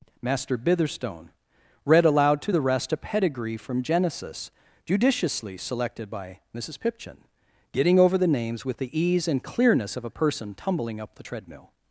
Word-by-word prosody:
Master 130 +1 -2
Bitherstone 120 - -1 0.6
read 165 +3 +7
aloud 145 -1 +5
to 205 - -3
the 170 -4 +2
rest 130 +1 0
a - - +1
pedigree 135 - -2
from 125 +3 -4
Genesis 170 +2 -2 0.4
(judiciously 180 - +1
selected 120 -2 -5
by 95 -3 -10
Missus 130 +6 -8
Pipchin), 230 0 -5 0.6
getting 180 +1 +5
over 185 +1 +7
the 185 -1 +2
names 115 -6 -1
with 130 -2 -4
the 135 +3 -6
ease 175 0 +1
and 135 -5 0
clearness 225 - +2
of 120 - -7
a 115 - -9
person 140 -10 -1
tumbling 115 - -4
up 110 - -13
the - - -17
treadmill. - - -13
140 Hz, 160 wpm, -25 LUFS, 115-175 Hz, 0.6 s, read